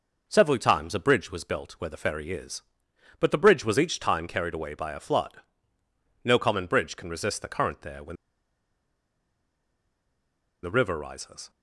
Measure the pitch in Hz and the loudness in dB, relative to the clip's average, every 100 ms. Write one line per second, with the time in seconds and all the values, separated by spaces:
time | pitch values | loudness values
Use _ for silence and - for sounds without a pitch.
0 | _ _ _ - 160 131 120 85 80 98 | _ _ _ 4 4 4 4 4 2 0
1 | 139 127 - 87 - 85 71 - 82 76 | 4 2 2 -12 -6 -6 -8 -10 -10 -4
2 | 92 78 76 87 65 - _ _ _ _ | -4 -4 -6 -8 -8 -14 _ _ _ _
3 | _ _ 160 165 196 160 107 107 165 - | _ _ -2 6 6 6 4 2 0 -2
4 | - 85 85 95 85 80 76 76 78 73 | 0 0 -2 -4 -4 -6 -8 -8 -8 -10
5 | - 135 71 - _ _ _ _ _ _ | -2 0 0 -14 _ _ _ _ _ _
6 | _ _ 120 120 120 104 92 127 85 - | _ _ 2 4 4 0 2 0 0 -10
7 | 87 82 107 - - - 120 71 82 71 | -10 -6 -4 -6 -8 -4 -4 -4 -12 -14
8 | 76 87 _ _ _ _ _ _ _ _ | -14 -16 _ _ _ _ _ _ _ _
9 | _ _ _ _ _ _ _ _ _ _ | _ _ _ _ _ _ _ _ _ _
10 | _ _ _ _ _ _ 87 113 101 82 | _ _ _ _ _ _ -2 0 0 -4
11 | 69 67 - - - _ | -8 -14 -16 -18 -20 _